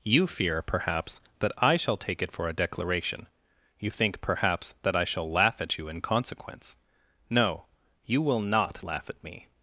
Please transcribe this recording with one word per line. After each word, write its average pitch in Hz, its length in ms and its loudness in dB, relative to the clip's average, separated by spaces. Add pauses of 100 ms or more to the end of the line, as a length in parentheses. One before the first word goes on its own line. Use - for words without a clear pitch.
"You 131 220 6
fear, 85 380 0
perhaps, - 580 -2 (180)
that 104 200 2
I 147 180 6
shall 107 200 0
take - 260 -4
it 87 80 -4
for 85 180 -4
a 80 40 -4
declaration? 87 760 -2 (520)
You 104 120 -2
think, 107 280 0
perhaps, - 600 0
that 95 140 0
I 87 80 4
shall 82 280 -4
laugh 95 300 2
at 80 160 -4
you 78 100 -8
in 80 140 -8
consequence?" - 760 -4 (540)
"No! 110 380 2 (380)
You 127 160 0
will 135 200 2
not 104 420 0
laugh 80 280 -8
at - 140 -12
me." 87 260 -14 (140)